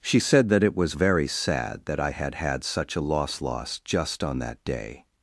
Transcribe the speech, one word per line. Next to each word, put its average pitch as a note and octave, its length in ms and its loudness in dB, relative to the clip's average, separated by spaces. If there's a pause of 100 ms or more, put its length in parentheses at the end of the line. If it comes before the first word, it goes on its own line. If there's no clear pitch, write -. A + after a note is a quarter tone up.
She - 160 4
said B2+ 300 6
that G2+ 140 6
it G2 120 2
was E2+ 200 0
very E2 340 2
sad B1+ 600 -4
that D2 120 -4
I D2 140 -2
had C#2+ 240 -6
had C#2 260 -4
such - 320 -4
a E2+ 60 0
loss D2 400 -2
loss A#1+ 400 -6
just - 420 -2
on C#2 160 -2
that A#1+ 240 -6
day. A1+ 440 -8 (160)